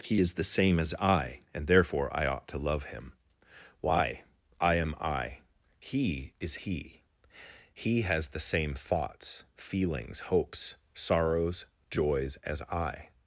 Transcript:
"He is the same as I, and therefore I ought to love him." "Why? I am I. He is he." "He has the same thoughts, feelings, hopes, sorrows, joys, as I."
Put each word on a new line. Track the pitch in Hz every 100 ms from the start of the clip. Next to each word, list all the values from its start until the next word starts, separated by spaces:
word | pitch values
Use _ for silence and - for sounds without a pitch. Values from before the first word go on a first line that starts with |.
"He | - 104
is | 87
the | -
same | - - 95 85
as | 76 -
I, | 98 90 62 64 _
and | - 78
therefore | 92 85 73 69 73
I | 69
ought | 67 -
to | 69
love | 73 73
him." | - 57 64 _ _ _ _ - - _
"Why? | 90 87 65 - - _ _ _
I | 85 85
am | 80 76
I. | 80 69 60 62 _ _ _ _
He | - 135 120 69 69 _
is | 87 - 104
he." | 87 - - _ _ _ - - - -
"He | - 113 120
has | 95 80 78
the | 80
same | - 87 76
thoughts, | 69 - 87 69 - - - - -
feelings, | - 98 90 71 - -
hopes, | - 87 - - - - _
sorrows, | - - 87 82 82 85 87 - _ _
joys, | - 76 69 67 -
as | - 76
I." | - 87 80 - - _